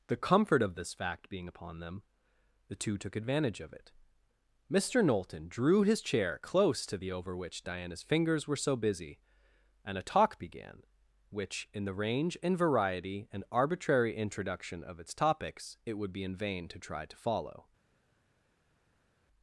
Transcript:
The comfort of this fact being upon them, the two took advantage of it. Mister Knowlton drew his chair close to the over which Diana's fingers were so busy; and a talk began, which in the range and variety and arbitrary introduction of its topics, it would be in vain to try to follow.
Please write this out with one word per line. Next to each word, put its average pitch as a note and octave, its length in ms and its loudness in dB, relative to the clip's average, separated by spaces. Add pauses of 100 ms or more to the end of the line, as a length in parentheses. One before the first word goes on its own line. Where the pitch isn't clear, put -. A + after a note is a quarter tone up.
The - 100 0
comfort F3+ 440 6
of F#2+ 140 2
this F2+ 180 -8
fact F2+ 360 -6
being F2+ 180 -6
upon E2+ 340 -12
them, F2 240 -8 (640)
the G#2 80 -8
two G#2 220 -2
took - 180 -8
advantage A#2+ 460 -2
of D2+ 120 -14
it. - 180 -20 (800)
Mister G3 320 2
Knowlton F#2 480 2
drew E3 340 4
his G#3 180 4
chair F#2 400 0
close F#3 440 2
to G#2 120 -6
the F#2 140 -6
over F#2 240 -6
which F2+ 280 -8
Diana's F2 400 -6
fingers D#3+ 440 2
were D3 100 -2
so C#3 180 2
busy; F#2 440 -2 (640)
and G2 140 -6
a F#2 60 -4
talk - 360 4
began, C2 440 -14 (480)
which - 420 -6
in G2+ 100 -4
the G2 100 -4
range A#2+ 480 0
and F3+ 160 0
variety G2+ 760 2
and G2 180 -6
arbitrary C3 640 2
introduction F#2+ 720 -4
of E2+ 160 -12
its E2 120 -14
topics, - 720 -2
it A2+ 100 -4
would G2+ 180 -4
be F#2+ 100 -6
in F#2+ 140 -4
vain F#2 320 -4
to F2+ 100 -14
try D#2 260 -8
to - 120 -20
follow. - 500 -4 (1800)